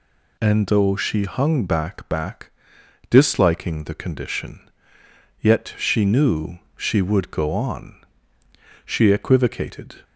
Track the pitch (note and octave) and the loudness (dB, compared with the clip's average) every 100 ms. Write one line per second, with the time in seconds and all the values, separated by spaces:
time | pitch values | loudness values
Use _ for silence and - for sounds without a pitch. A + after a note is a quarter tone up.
0 | _ _ _ _ A2 G#2+ G2 G#2 G2 G2 | _ _ _ _ 2 2 2 2 2 0
1 | - G#2+ G2 - D3 D#3 F#2+ E2 D#2+ - | -2 -2 -4 -2 0 0 0 -2 -2 -10
2 | - E2 E2 - - _ _ - _ _ | -6 -4 -4 -10 -20 _ _ -20 _ _
3 | _ B2+ D3 - F#2 E2+ - D#2 D#2 D#2 | _ 4 4 2 2 2 -4 -6 -8 -8
4 | F2+ C#2+ C#2 - A#1 - _ _ _ _ | -8 -8 -8 -8 -10 -16 _ _ _ _
5 | _ _ _ _ G#2+ A2 - - - - | _ _ _ _ 2 2 0 -8 -4 0
6 | G2+ A#2+ D3 D#2+ D#2+ F2 _ _ - G#2 | 2 2 2 0 -4 -12 _ _ -2 -2
7 | F#2 G#2 F2+ - D2+ F#2 C3 C2+ G#1+ - | 2 0 0 -4 -2 -2 -4 -6 -12 -20
8 | _ _ _ _ _ _ - - - - | _ _ _ _ _ _ -20 -20 -10 2
9 | G#2+ G2+ - B2+ B2 - - - - - | 4 4 4 2 2 -2 -10 -10 -18 -20
10 | _ | _